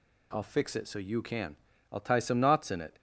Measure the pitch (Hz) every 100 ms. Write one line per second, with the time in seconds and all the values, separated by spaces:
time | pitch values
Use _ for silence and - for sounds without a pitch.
0 | _ _ _ 107 101 147 135 113 101 107
1 | 95 113 - 117 87 73 _ _ _ 101
2 | - 123 - 123 131 151 - 90 80 _